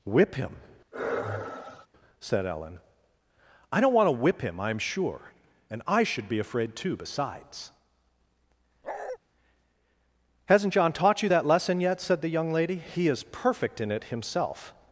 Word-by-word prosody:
"Whip - - +4
him!" - - -6 1.6
said 95 - -2
Ellen; 85 0 -8 0.9
"I - - +2
don't 270 -1 +6
want 220 -5 +6
to 120 -3 0
whip 175 +7 +3
him, 85 - -5
I 105 +3 -2
am 110 - -2
sure; 105 - -3 0.4
and 110 +2 -9
I 205 +6 +4
should 125 - -3
be 110 - -2
afraid 115 +1 -3
too, 110 - -4
besides." - - -7 2.7
"Hasn't 200 0 +5
John 170 -5 +4
taught 205 +6 +4
you 210 - +2
that 170 -5 +4
lesson, 180 +3 +4
yet?" 180 0 +1
said 180 -2 +1
the 165 - -2
young 160 0 -1
lady; 165 +3 +1
"he 175 0 -2
is 140 -6 0
perfect 245 - -2
in 105 - -3
it 105 +1 -3
himself. 115 -4 -5
165 Hz, 150 wpm, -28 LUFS, 110-185 Hz, 2.7 s, don't